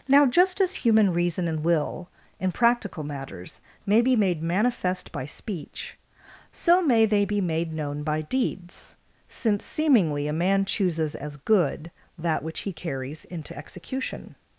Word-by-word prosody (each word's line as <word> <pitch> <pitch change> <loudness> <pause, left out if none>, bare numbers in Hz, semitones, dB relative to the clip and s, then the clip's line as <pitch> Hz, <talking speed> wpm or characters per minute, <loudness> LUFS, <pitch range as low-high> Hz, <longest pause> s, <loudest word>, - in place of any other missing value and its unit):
Now 280 +2 +7
just 360 +8 +4
as 375 -1 +3
human 220 -5 +4
reason 175 0 0
and 160 -2 -2
will, 170 +2 0 0.3
in 185 -1 0
practical 235 -7 +1
matters, 135 -11 -8 0.2
may 210 +3 +5
be 255 +1 +3
made 185 -8 +1
manifest 185 +1 0
by 130 - -5
speech, 170 - -6 0.5
so 350 +1 +3
may 240 -9 +4
they 205 -2 +2
be 205 0 -1
made 165 -2 -1
known 150 -2 -4
by 155 +1 -1
deeds: 185 -1 -3 0.3
since 210 -3 -1
seemingly 185 - +2
a 150 - -2
man 195 +4 +2
chooses 165 -6 0
as 145 +1 -7
good 165 -1 +1 0.3
that 165 -2 -1
which 160 +1 -3
he 200 - -4
carries 150 -3 -6
into 165 -4 -7
execution. 260 +10 -6
180 Hz, 150 wpm, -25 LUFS, 155-220 Hz, 0.5 s, Now